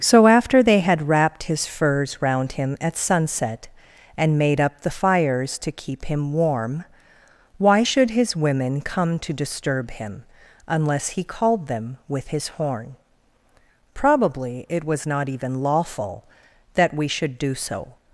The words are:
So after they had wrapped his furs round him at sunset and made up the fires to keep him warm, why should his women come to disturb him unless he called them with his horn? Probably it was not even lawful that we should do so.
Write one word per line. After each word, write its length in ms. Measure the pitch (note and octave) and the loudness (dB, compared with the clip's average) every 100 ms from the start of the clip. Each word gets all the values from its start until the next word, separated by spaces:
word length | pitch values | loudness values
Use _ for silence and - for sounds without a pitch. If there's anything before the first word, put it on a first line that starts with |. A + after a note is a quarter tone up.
So 240 | - A#3 | 6 8
after 380 | A3 A#3 - C4 | 8 6 6 4
they 160 | A#3 G#3 | 6 4
had 280 | F3+ E3 D3 | 4 0 2
wrapped 360 | D#3 D#3 - | 2 2 0
his 240 | - D#3 - | -4 -4 -4
furs 560 | - D3+ C#3 C#3 - | 0 0 2 -2 -2
round 300 | C3+ C3 C3 | 0 0 -2
him 260 | - C3+ C#3 | -4 -4 -4
at 160 | - - | -6 -4
sunset 720 | - F3+ D#3+ - A#2 A2+ - - - - - - | 0 0 0 -2 -4 -6 -16 -20 -20 -20 -16 -2
and 220 | D#3+ D3+ | 2 2
made 200 | D3 C#3+ | 2 2
up 220 | C#3+ - | 0 -2
the 100 | F3 | -8
fires 680 | - F#3+ F#3 D3+ B2+ C3 - | -2 2 2 2 0 -4 -6
to 120 | - | -8
keep 360 | - - C3+ - | -8 -12 -8 -4
him 260 | D3 C#3+ | -4 -2
warm, 520 | D3+ D#3+ B2+ A2+ D3 - - _ _ _ _ _ - | 0 0 0 -4 -6 -10 -20 _ _ _ _ _ 0
why 260 | G3 G3+ | 4 4
should 300 | A#3 C4+ B3 | 2 2 2
his 240 | A3 A#3 E3 | 2 0 0
women 440 | D3+ C3+ B2+ C#3 | 0 0 -2 -4
come 360 | - - E3+ E3+ | -4 -2 -2 -2
to 160 | - | -4
disturb 560 | C#3+ C#3+ - D3 C3 A#2 | -6 -6 -4 -2 -2 -4
him 340 | - G#2+ G2 - - - _ - | -10 -10 -12 -18 -20 -20 _ -4
unless 420 | D#3+ D3+ C#3+ - | 0 0 0 -4
he 140 | - | -6
called 420 | F3 - A3+ A3+ C#3+ | -8 -2 0 0 -2
them 320 | A#2 A2+ C3 - | -6 -6 -12 -6
with 180 | C#3 - | -8 -4
his 220 | D3+ - | -6 -6
horn? 480 | - D3+ A2+ A#2+ C3 _ _ _ _ _ _ _ _ _ | -6 -4 -4 -10 -18 _ _ _ _ _ _ _ _ _
Probably 720 | - C#4 D4 G3 C3+ B2+ B2 - | 0 2 4 2 0 -8 -8 -4
it 160 | E3+ | -4
was 240 | D#3 D3+ D3+ | -2 -4 -2
not 220 | C#3+ C#3 | -2 -4
even 340 | C3 B2+ C3 | -4 -4 -2
lawful 600 | C#3 D3+ E3+ - G2+ G2+ _ _ _ _ _ | 0 0 -2 -6 -8 -10 _ _ _ _ _
that 200 | - E3+ | 0 0
we 140 | D3+ D3+ | 0 -4
should 320 | - D#3 B2 | -2 -4 -4
do 160 | C#3 | -4
so. 400 | C3 - G2+ - - _ | -4 -6 -8 -10 -20 _